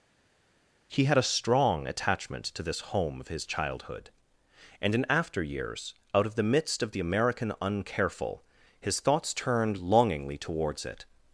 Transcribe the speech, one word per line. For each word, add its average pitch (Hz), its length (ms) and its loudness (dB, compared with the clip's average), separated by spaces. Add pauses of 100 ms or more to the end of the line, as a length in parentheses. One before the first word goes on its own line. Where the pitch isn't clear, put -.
(920)
He 135 140 4
had 143 120 4
a - 160 2
strong 113 540 2
attachment 65 600 -4
to - 160 -8
this 78 180 -4
home 76 400 -2
of - 80 -16
his 78 160 -6
childhood; 69 680 -6 (720)
and 104 120 2
in 123 160 2
after 151 320 0
years, 67 540 -6 (180)
out 101 140 6
of 107 80 -6
the 110 80 2
midst 127 400 2
of 110 80 -4
the 98 80 -4
American 104 640 0
uncareful, 95 800 -2 (380)
his - 180 -2
thoughts - 340 2
turned 113 440 0
longingly 87 640 4
towards 78 460 -2
it. - 200 -12 (280)